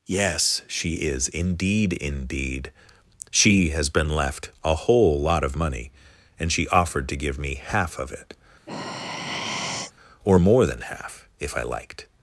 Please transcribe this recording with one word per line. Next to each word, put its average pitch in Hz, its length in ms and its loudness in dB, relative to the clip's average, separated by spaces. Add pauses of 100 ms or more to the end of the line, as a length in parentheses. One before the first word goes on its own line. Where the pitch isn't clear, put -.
Yes, 92 580 0
she - 280 -4
is 67 340 -2
indeed 92 640 0
indeed! 67 760 -6 (580)
She 95 400 6
has 76 220 -2
been 76 180 0
left 73 400 -2 (140)
a 78 100 2
whole 82 480 4
lot 78 220 2
of 67 120 -2
money, 69 360 -4 (480)
and 82 120 -2
she - 180 -2
offered 82 400 2
to 73 60 -6
give 69 220 -4
me 69 260 -6
half 95 360 -2
of 65 120 -8
it, - 220 -16 (1900)
or 95 160 6
more 101 280 8
than 60 160 -4
half, - 480 -12 (100)
if - 180 -6
I 58 60 -2
liked.' - 460 -10 (140)